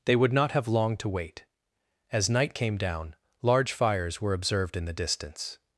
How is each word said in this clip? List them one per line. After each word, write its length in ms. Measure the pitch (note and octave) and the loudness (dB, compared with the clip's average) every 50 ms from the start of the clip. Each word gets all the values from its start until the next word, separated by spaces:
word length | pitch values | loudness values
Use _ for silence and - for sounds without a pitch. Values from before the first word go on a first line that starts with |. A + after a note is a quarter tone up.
| _ | _
They 100 | - B2+ | 4 4
would 180 | A#2 B2+ B2 B2 | 4 4 4 4
not 180 | C#3 C#3+ C#3+ | 2 2 2
have 160 | - C#3+ A#2 | 0 0 0
long 300 | A2+ A2+ A2+ A2 A2 A2+ | 2 2 2 2 0 -2
to 120 | - - G#2+ | -2 -4 -4
wait. 360 | F#2+ F#2 E2+ D#2+ _ - - _ _ _ _ _ _ _ _ _ _ _ _ _ | -2 -4 -4 -6 _ -20 -20 _ _ _ _ _ _ _ _ _ _ _ _ _
As 180 | - A2+ G2 A2+ | -2 0 2 2
night 260 | A#2+ B2 C#3+ - - | 2 2 2 0 -2
came 240 | - B2 A2 G#2+ F#2+ | -4 -2 -2 -2 -2
down, 380 | G2 F#2 E2+ D#2+ D#2+ D#2+ - _ _ _ _ _ | -2 -4 -4 -4 -8 -10 -14 _ _ _ _ _
large 300 | - A#2+ B2 C3 C3 - | 2 4 4 4 2 0
fires 480 | - - A#2+ A2 G#2 F#2+ F2 E2+ E2 - | 0 0 2 2 2 0 -2 -4 -4 -4
were 140 | G#2+ G2+ F#2+ | -2 -2 -2
observed 420 | F2+ F#2 - G#2+ G2 F#2+ F2+ - | -2 -2 -2 0 0 -2 -2 -4
in 100 | F2+ E2+ | -6 -6
the 80 | E2+ E2+ | -4 -4
distance. 680 | - F2 D#2+ - - - D2 - - - - - _ _ _ _ | -4 -4 -4 -4 -6 -6 -12 -10 -12 -12 -12 -12 _ _ _ _